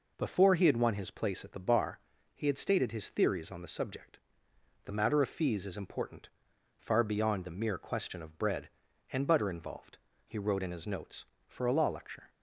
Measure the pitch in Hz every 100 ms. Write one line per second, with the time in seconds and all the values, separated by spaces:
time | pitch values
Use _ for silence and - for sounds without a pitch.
0 | _ - 110 - 190 170 170 117 120 101
1 | 95 - 107 92 - - 92 117 82 -
2 | _ _ _ _ 147 135 - 196 120 110
3 | - - 165 95 82 87 87 - 120 87
4 | - - _ _ _ _ _ _ - 104
5 | 110 147 139 - 151 104 95 98 98 -
6 | 110 - - _ _ _ _ _ - 113
7 | 110 104 110 101 87 87 110 92 - 113
8 | - 87 80 80 107 82 - _ _ _
9 | _ 131 139 160 104 85 87 - - -
10 | _ _ _ 110 101 98 90 87 104 92
11 | 78 - - _ _ - 123 143 131 78
12 | - - - _